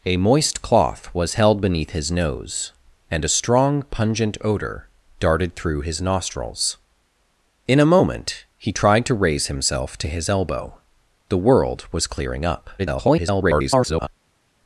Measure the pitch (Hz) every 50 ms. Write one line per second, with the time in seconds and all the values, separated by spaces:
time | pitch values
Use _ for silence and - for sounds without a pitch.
0 | _ 95 92 90 92 104 131 156 151 - - - - - 117 107 80 58 55 -
1 | - - - 87 85 82 - - 107 107 107 101 98 98 87 80 76 - - 82
2 | 73 73 85 90 85 76 64 - 52 - - - - - _ _ _ - _ _
3 | _ _ - 80 76 78 - - - - 120 127 135 143 147 143 135 _ - -
4 | 110 110 110 107 113 107 101 - - 107 107 92 76 57 50 50 - _ _ _
5 | _ _ - - - 85 80 80 90 85 - - - 85 76 73 73 82 78 82
6 | 90 92 95 92 - - - 67 60 57 - - - - - _ _ _ _ _
7 | _ _ _ _ _ _ _ _ _ _ _ _ _ - 127 143 147 156 175 185
8 | 135 76 117 117 - - - - - _ _ _ - 110 92 - - 104 104 113
9 | 123 - 131 101 98 82 73 71 - - 71 67 65 - - 65 65 - - -
10 | - 76 80 85 78 - 101 95 92 76 71 60 - - - - _ _ _ _
11 | _ _ _ _ _ _ 104 90 92 120 135 101 71 62 62 - - - - 82
12 | - - - - 71 62 62 65 78 87 73 - _ - - - 98 76 67 67
13 | - - 151 - 85 101 101 98 92 90 82 76 69 65 - 131 123 - 85 82
14 | - 69 _ _ _ _ _ _ _ _ _ _ _